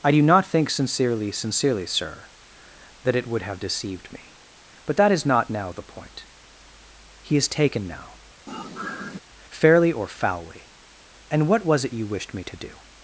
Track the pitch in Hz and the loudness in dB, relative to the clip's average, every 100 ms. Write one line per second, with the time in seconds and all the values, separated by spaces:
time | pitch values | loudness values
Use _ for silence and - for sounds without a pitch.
0 | 143 151 147 185 185 165 147 - 131 - | 4 6 6 6 4 0 0 0 -2 0
1 | 123 113 104 - 113 - 139 110 87 - | 0 0 -4 -4 -4 0 0 0 -2 -6
2 | 82 78 - - - - - - - - | -6 -12 -20 -20 -20 -20 -20 -20 -20 -4
3 | 127 123 117 113 98 95 98 - 101 92 | -2 -2 -2 -4 -4 -8 -6 -6 -6 -10
4 | - - - - - - - - - 147 | -12 -20 -20 -20 -20 -20 -20 -14 -4 2
5 | 202 180 139 123 - 107 92 87 - - | 4 4 4 2 2 -4 -6 -10 -14 -18
6 | - - - - - - - - - - | -16 -20 -20 -20 -20 -20 -20 -20 -20 -20
7 | - - - 147 - - 147 - 92 76 | -20 -20 0 0 0 2 0 0 -6 -10
8 | - - - - - - - - - - | -14 -20 -20 -20 -16 -14 -12 -10 -10 -10
9 | - - - - - - 156 170 170 131 | -12 -14 -18 -20 -20 2 6 6 4 0
10 | 95 - 107 87 82 - - - - - | -6 -2 -2 -2 -8 -18 -20 -20 -20 -20
11 | - - - 151 156 220 180 147 127 113 | -20 -20 -2 0 2 2 2 0 0 -6
12 | 104 104 - 98 - - - - - - | -4 -6 -6 -10 -12 -12 -14 -16 -20 -20